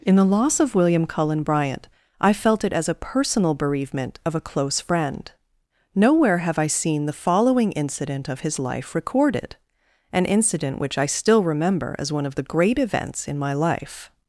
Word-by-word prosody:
In 190 - +5
the 195 0 +7
loss 220 - +3
of 300 -6 +2
William 170 -3 +3
Cullen 155 -1 -2
Bryant 150 -3 -2 0.3
I 195 +1 +6
felt 220 +1 +1
it 205 - 0
as 165 0 -1
a 170 - 0
personal 220 - 0
bereavement 140 -2 -4
of 165 0 -3
a 160 - -1
close 140 -2 -2
friend. 165 -5 -3 0.6
Nowhere 235 - +5
have 165 -2 -3
I 155 0 +2
seen 150 0 0
the 150 -1 -6
following 220 +4 +3
incident 145 -1 -5
of 130 - -6
his 155 -2 -3
life 130 +2 -6
recorded, 270 - 0 0.6
an 180 0 +2
incident 180 -8 +1
which 140 -2 -4
I 135 - +2
still 215 +8 +3
remember 165 +3 -1
as 150 - -4
one 145 -1 -2
of 140 0 -8
the 145 - -2
great 175 - +1
events 260 -8 -3
in 145 - -5
my 140 0 -3
life. 160 +4 -3
165 Hz, 185 wpm, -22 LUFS, 145-200 Hz, 0.6 s, the